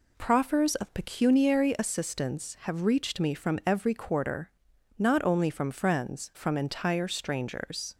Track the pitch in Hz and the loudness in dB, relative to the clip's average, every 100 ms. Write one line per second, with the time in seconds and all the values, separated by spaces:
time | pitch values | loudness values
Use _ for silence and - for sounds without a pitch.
0 | _ _ - 233 269 294 302 - - - | _ _ 2 2 4 2 2 0 -6 -8
1 | - - 247 262 277 277 277 240 220 - | -8 2 6 6 6 4 2 0 -2 -4
2 | 160 - 131 131 - - - 170 185 262 | -4 -4 -4 -4 -8 -8 -6 0 2 2
3 | - - 156 139 - 156 - 202 226 226 | 0 -2 -2 0 -2 0 0 0 0 -4
4 | - 156 139 - - _ _ _ _ - | -2 -2 -2 -6 -8 _ _ _ _ -2
5 | 214 294 180 175 165 - 139 - 190 156 | 2 2 2 2 0 0 -6 0 0 0
6 | 123 - - - 165 151 143 - 180 175 | -2 -8 -12 -6 -2 0 -2 -2 -2 -2
7 | 180 - - 135 123 - - - - | -2 -6 -4 -4 -4 -8 -8 -10 -10